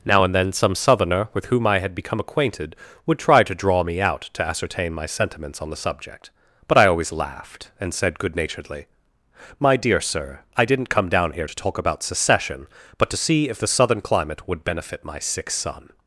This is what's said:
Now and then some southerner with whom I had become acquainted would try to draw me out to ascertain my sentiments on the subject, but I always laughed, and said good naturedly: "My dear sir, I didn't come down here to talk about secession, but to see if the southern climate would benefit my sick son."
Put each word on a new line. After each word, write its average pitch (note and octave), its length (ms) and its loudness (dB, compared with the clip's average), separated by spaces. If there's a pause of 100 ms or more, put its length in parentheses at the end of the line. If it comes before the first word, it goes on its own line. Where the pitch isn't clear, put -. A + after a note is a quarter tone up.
Now G2+ 200 4
and F#2 100 2
then F#2 180 2
some F#2+ 240 0
southerner G2+ 580 2
with - 140 -4
whom A#2 200 0
I G2+ 120 2
had F#2 140 -4
become G2 260 -6
acquainted G#2 560 -4 (300)
would D#3+ 140 0
try C3+ 240 8
to G2 120 -2
draw F#2 280 2
me E2+ 180 -2
out F2+ 320 -2
to F2 120 -4
ascertain E2+ 480 -4
my D#2 120 -6
sentiments D#2 560 -6
on D#2 80 -8
the D#2 60 -8
subject, - 560 -10 (360)
but D3 100 6
I A2 100 10
always E2 240 2
laughed, C#2+ 680 -10
and F2+ 140 -6
said F2+ 240 -2
good E2+ 180 -4
naturedly: D2+ 520 -6 (720)
"My C3+ 180 4
dear A2 240 2
sir, C#2 380 -8 (180)
I B2 80 4
didn't C3 240 0
come F#2+ 200 0
down E2+ 240 2
here D#2+ 140 -4
to D2 100 -8
talk - 240 -4
about E2 260 -2
secession, - 640 -2 (280)
but - 140 0
to G2+ 60 -4
see D3+ 320 0
if A2+ 100 -8
the A2+ 80 -2
southern A#2 360 2
climate D#2 440 -2
would E2 180 -6
benefit E2+ 400 -6
my D2+ 140 -12
sick - 320 -8
son." - 400 -8 (160)